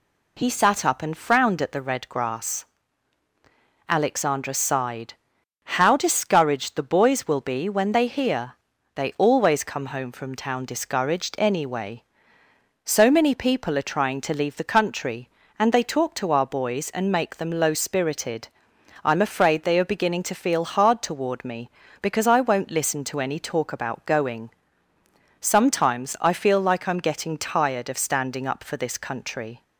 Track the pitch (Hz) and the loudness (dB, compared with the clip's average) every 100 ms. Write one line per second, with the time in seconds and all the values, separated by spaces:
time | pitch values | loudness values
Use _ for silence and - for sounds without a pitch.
0 | _ _ _ - 247 - 208 202 151 127 | _ _ _ -4 -4 4 2 4 0 -2
1 | 156 160 - 240 247 170 143 143 131 127 | -6 -8 0 2 4 0 -2 -4 -4 -6
2 | - 127 117 113 - - - _ _ _ | -4 -4 -4 -4 -8 -8 -10 _ _ _
3 | _ _ _ _ _ _ _ _ - 160 | _ _ _ _ _ _ _ _ -2 0
4 | 151 - 147 139 135 135 - 139 123 117 | 0 -2 -2 -2 -4 -4 0 0 -2 -8
5 | 113 - _ _ _ _ - - 185 285 | -14 -20 _ _ _ _ -8 4 4 6
6 | 349 - - 185 156 139 - - 139 170 | 2 -2 4 4 4 0 -4 -6 0 4
7 | 240 269 - 143 135 127 185 196 196 226 | 4 2 0 -2 -2 -4 -2 -2 0 0
8 | 240 277 254 135 127 _ _ _ _ - | 0 -2 -2 -2 -6 _ _ _ _ -6
9 | 135 - 202 262 196 147 - 143 135 135 | -6 2 4 6 4 2 -2 -8 -8 -8
10 | 127 - 135 131 139 131 131 123 - 135 | -8 -10 -10 -8 -6 -6 -6 -8 -4 -2
11 | 131 180 - - 208 185 139 123 101 120 | 0 -2 -4 -2 0 0 -4 -6 -8 -12
12 | _ _ _ _ _ _ _ _ - - | _ _ _ _ _ _ _ _ -2 6
13 | 226 311 302 254 254 254 - 139 - 151 | 6 6 4 2 0 0 -2 -2 -2 -2
14 | 135 135 - 151 147 - 160 220 208 - | -2 -2 -4 -2 -4 -4 2 2 2 -4
15 | 135 117 127 _ _ - 226 240 233 294 | -6 -8 -14 _ _ 0 4 4 2 0
16 | 320 - 185 143 135 135 123 123 - 175 | 0 -2 2 2 2 -2 -4 -4 -6 -2
17 | 190 180 - - 165 170 160 156 - 190 | 0 0 -2 -6 -6 0 0 0 -2 0
18 | 165 143 131 113 - _ _ _ _ - | -2 -2 -6 -8 -12 _ _ _ _ -4
19 | 147 160 208 - 175 156 180 175 180 202 | 0 2 0 4 4 4 2 2 0 -2
20 | 180 175 180 185 180 165 165 - 208 240 | -2 -2 -6 -6 -2 -2 0 4 4 2
21 | - 143 131 123 127 117 120 _ - - | -4 -6 -6 -6 -8 -10 -12 _ -20 -8
22 | 196 220 220 240 247 196 - 160 - 147 | -4 0 4 4 4 0 0 -2 -2 -4
23 | 135 143 131 151 - 165 151 - 117 - | -6 -6 -4 -6 -2 -2 -2 -6 -6 -6
24 | - 151 135 117 113 _ _ _ _ _ | 0 0 0 -6 -14 _ _ _ _ _
25 | _ _ _ _ - 208 262 - 143 120 | _ _ _ _ 2 4 4 4 0 0
26 | 131 - - - 208 196 190 180 - 180 | -8 0 0 2 2 4 2 0 -2 -2
27 | 165 147 165 156 - 175 143 127 123 127 | -2 -4 -6 -6 -2 0 0 -2 -6 -6
28 | - 139 131 127 135 - - 143 123 - | -2 0 -2 -4 -6 -6 -8 -6 -6 -6
29 | - 131 - - 110 120 _ | -8 -8 -8 -10 -12 -14 _